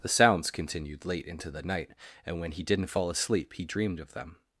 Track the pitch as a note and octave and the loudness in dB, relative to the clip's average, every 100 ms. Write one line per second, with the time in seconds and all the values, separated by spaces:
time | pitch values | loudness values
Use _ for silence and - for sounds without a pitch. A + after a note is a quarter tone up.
0 | - - A#2 F#2 - - D#2 E2+ D2 D2 | 0 6 8 8 0 -4 -4 -4 -6 -6
1 | F#2 F2 - D#2+ D#2+ C#2 D#2 F#2 D2 - | -4 -4 -4 -10 -8 -6 -4 -4 -4 -14
2 | - - - E2+ E2+ D#2 - G2+ - - | -20 -12 -6 -4 -4 -4 2 2 4 0
3 | F2 E2+ - G#2 - - E2+ G2+ G#2 E2 | 0 0 2 2 0 -8 -4 -2 -2 -2
4 | D2 - G2 - _ _ | -8 -10 -10 -16 _ _